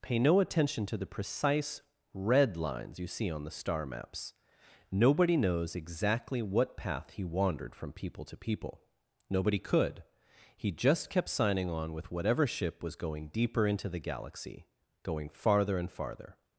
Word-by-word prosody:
Pay 120 Hz, -, 0 dB
no 150 Hz, +11 st, +7 dB
attention 150 Hz, -, +2 dB
to 110 Hz, -, -3 dB
the 95 Hz, -, -4 dB
precise 145 Hz, +9 st, -1 dB, 0.3 s
red 110 Hz, +1 st, +4 dB
lines 80 Hz, 0 st, -5 dB
you 90 Hz, -, -5 dB
see 90 Hz, +3 st, -3 dB
on 75 Hz, -2 st, -5 dB
the 75 Hz, -, -8 dB
star 80 Hz, -1 st, -3 dB
maps; 65 Hz, -2 st, -8 dB, 0.6 s
nobody 145 Hz, -, +6 dB
knows 85 Hz, -, +1 dB
exactly 105 Hz, +9 st, -1 dB
what 110 Hz, +4 st, +1 dB
path -, -, -5 dB
he 100 Hz, -, -6 dB
wandered 90 Hz, -2 st, -1 dB
from -, -, -9 dB
people -, -, -8 dB
to -, -, -13 dB
people. 110 Hz, -1 st, -5 dB, 0.5 s
Nobody 100 Hz, +2 st, +2 dB
could. -, -, +1 dB, 0.5 s
He 105 Hz, -, -2 dB
just 130 Hz, -, +3 dB
kept 180 Hz, -2 st, +1 dB
signing 100 Hz, -, +2 dB
on 80 Hz, -1 st, -3 dB
with 80 Hz, +4 st, -8 dB
whatever 120 Hz, -, +3 dB
ship 90 Hz, -8 st, -3 dB
was -, -, -5 dB
going 75 Hz, -1 st, -5 dB
deeper 115 Hz, +3 st, +2 dB
into 100 Hz, -1 st, -1 dB
the 90 Hz, 0 st, -5 dB
galaxy, -, -, -8 dB, 0.4 s
going 75 Hz, -2 st, -3 dB
farther 100 Hz, +3 st, +3 dB
and 90 Hz, 0 st, -4 dB
farther. -, -, -8 dB
100 Hz, 165 wpm, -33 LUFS, 85-120 Hz, 0.6 s, no